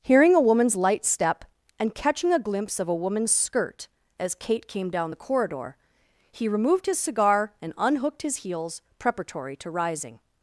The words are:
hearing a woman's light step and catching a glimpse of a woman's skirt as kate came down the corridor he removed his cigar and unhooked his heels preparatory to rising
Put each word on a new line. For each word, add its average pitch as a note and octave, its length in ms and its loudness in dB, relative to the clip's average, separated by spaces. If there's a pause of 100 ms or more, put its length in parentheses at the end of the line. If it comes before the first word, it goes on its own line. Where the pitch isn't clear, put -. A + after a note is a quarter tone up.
hearing C#4+ 300 8
a E4+ 80 6
woman's A#3 340 4
light F#3 300 0
step - 400 0 (340)
and A3 140 -2
catching D4+ 400 0
a E4 60 2
glimpse G#3 400 -4
of F3+ 80 -2
a F3 80 0
woman's G3+ 360 -2
skirt - 560 -2 (320)
as F3+ 160 -6
kate - 320 -4
came F#3+ 220 -6
down E3+ 220 -4
the D#3 60 -10
corridor D#3 640 -4 (540)
he A3+ 160 -4
removed A#3 380 2
his F#4+ 140 -2
cigar G#3 600 2
and E3 160 -8
unhooked C4+ 440 0
his D4 160 -4
heels E3+ 440 -8 (160)
preparatory C#3+ 600 -6
to - 120 -14
rising D#3 500 -6 (240)